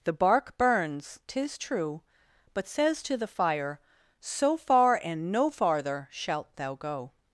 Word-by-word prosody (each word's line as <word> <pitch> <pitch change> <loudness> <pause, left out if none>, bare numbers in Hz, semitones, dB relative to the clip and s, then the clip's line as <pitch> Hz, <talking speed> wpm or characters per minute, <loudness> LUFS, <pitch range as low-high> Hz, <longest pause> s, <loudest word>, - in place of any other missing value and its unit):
The 170 - 0
bark 185 - +3
burns, 175 - +1
'tis 275 +3 -4
true, 160 - -4 0.5
but 195 -1 -4
says 305 +5 +1
to 265 -2 -2
the 220 -2 -4
fire, 150 -7 -1 0.4
"so 290 +2 +1
far, 250 -6 +6
and 165 +1 -5
no 260 +9 +3
farther 140 - -1
shalt 150 - -5
thou 135 -2 -5
go." 140 -2 -8
180 Hz, 145 wpm, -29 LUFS, -, 0.5 s, far